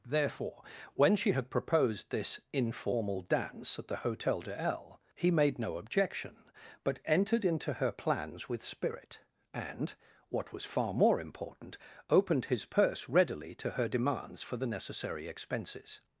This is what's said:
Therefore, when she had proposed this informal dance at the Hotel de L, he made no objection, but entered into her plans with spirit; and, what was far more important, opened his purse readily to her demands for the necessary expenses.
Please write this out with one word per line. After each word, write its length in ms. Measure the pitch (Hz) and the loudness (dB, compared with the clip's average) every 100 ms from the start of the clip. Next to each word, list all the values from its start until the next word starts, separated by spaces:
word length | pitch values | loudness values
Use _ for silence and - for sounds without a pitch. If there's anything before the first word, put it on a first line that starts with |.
Therefore, 580 | 117 151 139 - 107 - - - - | 0 0 0 -2 -8 -8 -18 -18 -10
when 200 | - 147 | 4 6
she 180 | 202 220 | 6 4
had 180 | 131 - | 0 0
proposed 580 | - - 160 127 104 - | -2 2 4 4 0 -4
this 320 | 113 101 - _ | -2 -2 -4 _
informal 720 | 143 117 - 104 117 104 95 | 0 0 0 0 0 0 -2
dance 560 | - 143 - - - - | 0 0 0 -6 -8 -8
at 100 | - | -6
the 100 | 101 | -4
Hotel 440 | 123 113 147 95 | -2 -2 0 0
de 180 | 98 101 | -4 -2
L, 400 | 165 101 - - _ | -2 -4 -10 -20 _
he 140 | - 180 | 0 2
made 300 | 165 147 123 | 4 4 2
no 180 | 104 82 | -2 -2
objection, 600 | - 196 190 - - - - - - - | -2 0 0 -2 -10 -14 -20 -20 -20 -4
but 160 | - 135 | -4 -2
entered 400 | - 160 196 226 | 2 2 4 2
into 280 | 185 165 - | 2 0 -2
her 180 | 127 127 | 0 -2
plans 580 | - - 120 78 82 - | 0 -2 0 -2 -8 -6
with 140 | 120 | -6
spirit; 560 | - - 165 - - - _ _ _ | -6 -4 -4 -4 -14 -18 _ _ _
and, 400 | 127 82 - 151 - _ _ _ | -6 -6 -4 -6 -6 _ _ _
what 220 | 113 - | -4 -4
was 140 | - | -8
far 260 | - - 110 | -2 0 0
more 280 | 98 220 131 | 4 4 4
important, 580 | 80 - - - 85 - - - - | -2 -8 -10 -10 -14 -14 -18 -20 4
opened 360 | 165 196 147 | 4 6 0
his 200 | - 120 | 2 -2
purse 420 | - - 180 90 - | 2 4 4 2 2
readily 460 | 151 156 82 80 | 2 4 0 -8
to 180 | - 117 | -4 -4
her 160 | - 113 | 0 0
demands 540 | 117 131 113 67 - | 2 2 0 -6 -10
for 160 | - 120 | -6 -4
the 100 | 127 | -2
necessary 600 | 104 - - 101 80 82 | -4 -6 -6 -4 -4 -6
expenses. 720 | 80 - 117 90 101 - - _ _ | -10 -6 -4 -4 -12 -14 -18 _ _